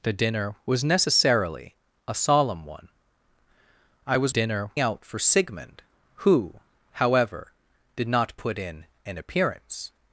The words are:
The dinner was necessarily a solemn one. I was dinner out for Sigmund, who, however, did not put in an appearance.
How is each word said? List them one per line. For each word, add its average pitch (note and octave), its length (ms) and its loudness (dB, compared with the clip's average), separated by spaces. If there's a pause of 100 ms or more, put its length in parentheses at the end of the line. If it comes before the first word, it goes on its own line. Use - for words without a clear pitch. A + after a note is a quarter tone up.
The A2+ 100 -2
dinner G#2+ 420 -2 (100)
was B2+ 180 0
necessarily B2 920 2 (320)
a A#2+ 80 -4
solemn B2+ 500 2
one. D2+ 240 -16 (1160)
I C3+ 100 0
was C3 160 0
dinner A2 500 -2
out A#2+ 240 -2
for - 160 -10
Sigmund, - 640 -2 (360)
who, B2+ 420 2 (320)
however, B2 600 0 (420)
did A#2 120 -4
not A#2+ 300 0
put A2 200 -4
in E2 280 -10 (200)
an F#2+ 120 -8
appearance. - 760 -4 (200)